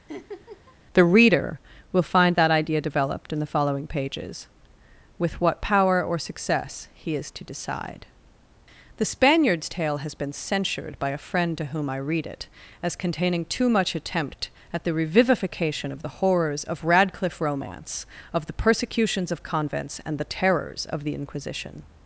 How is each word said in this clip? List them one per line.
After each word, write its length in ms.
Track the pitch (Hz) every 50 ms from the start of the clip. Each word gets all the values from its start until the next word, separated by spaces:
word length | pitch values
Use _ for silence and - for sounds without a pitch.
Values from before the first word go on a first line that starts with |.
| _ _ 311 381 - - 415 - - - 415 - - - - - _ - -
The 100 | 185 175
Reader 560 | 170 175 220 233 226 180 139 131 117 151 - _ - - - - -
will 100 | - 185
find 320 | 165 - - 185 180 175 175
that 140 | 170 165 160
idea 320 | 160 156 156 160 156 151
developed 500 | 151 151 143 147 139 139 160 - _ -
in 60 | 160 151
the 80 | 151
following 400 | - - 156 147 143 139 139 143
pages, 640 | - - 147 135 135 - - - - 165 - - - _ _ - _ - - - - - - - - - -
with 200 | 175 165 - -
what 220 | 175 170 - -
power 400 | - - 208 196 190 185 185 180
or 160 | 151 - 170 160
success 720 | - - - - - - 165 135 139 135 - - - - -
he 180 | - - 165 156
is 160 | 139 - -
to 120 | _ - -
decide. 640 | - 139 - - - - - - - - - - - _ _ _ - _ _ _ _ _ _ _ - - - - - -
The 100 | - 220
'Spaniard's 640 | - - _ 254 269 311 339 302 233 175 160 - -
Tale' 300 | - 185 165 151 147 139
has 160 | 139 151 -
been 180 | _ 147 143
censured 680 | - - - - 202 196 190 - - - - - - -
by 120 | 143 139
a 80 | 139 143
friend 400 | - - - 180 175 170 160 -
to 80 | 156
whom 240 | 135 151 156 147 135
I 60 | 131
read 300 | 135 139 143 160 165 -
it, 220 | - - - - - - - - - - -
as 140 | - 175 -
containing 480 | - - 180 160 - 180 180 175 170 165
too 240 | - - - 254 247
much 260 | 233 202 180 - -
attempt 560 | 160 - - - 170 151 131 - - - - - - - -
at 120 | - 165 -
the 100 | 175 160
revivification 1000 | 160 160 156 160 220 247 240 247 - - 180 - - 175 156 147 - - 139
of 120 | 135 135
the 200 | - 139 - -
horrors 400 | 190 190 185 175 165 151 143 143
of 220 | - - 160 - -
Radcliffe 560 | 160 170 180 196 185 - - 196 175 - -
Romance, 680 | 165 147 143 139 123 101 90 - 160 - - - - - - - - -
of 140 | - 165 151
the 80 | - -
persecutions 760 | - - 220 226 - - - - 233 220 202 - 196 180 -
of 100 | 175 -
convents, 580 | - - - 156 151 147 - 143 143 143 - - -
and 140 | 156 151 139
the 120 | 151 -
terrors 540 | - - 190 190 180 151 - 71 - - -
of 160 | - - 147
the 120 | 143 151 143
Inquisition. 680 | 139 143 - - 147 143 - - - - - - 120 - - - - -